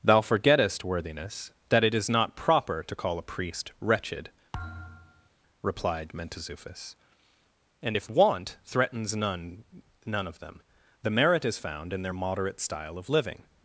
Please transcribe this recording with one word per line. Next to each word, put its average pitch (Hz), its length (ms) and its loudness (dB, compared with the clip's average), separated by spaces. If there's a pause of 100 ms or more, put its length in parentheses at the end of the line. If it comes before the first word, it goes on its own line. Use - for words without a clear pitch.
"Thou 110 180 8
forgettest, 120 600 4
worthiness, 85 680 -6 (180)
that 117 140 8
it 110 100 4
is 110 160 0
not 117 260 2
proper 131 460 2
to - 140 -10
call 87 240 -2
a - 100 -12
priest - 500 -6
wretched," 104 520 0 (1300)
replied 82 520 -2
Mentezufis. - 840 -12 (880)
"And 107 160 -2
if 107 160 -4
want 123 520 2
threatens 113 520 -2
none 95 480 -4 (420)
none 104 220 -4
of 85 100 -12
them, 87 240 -16 (400)
the 107 80 0
merit 143 360 4
is 113 120 -2
found 80 360 -8
in 95 100 -4
their 92 100 -4
moderate 95 480 -2
style 78 380 -6
of 90 100 -10
living." 131 380 -2 (200)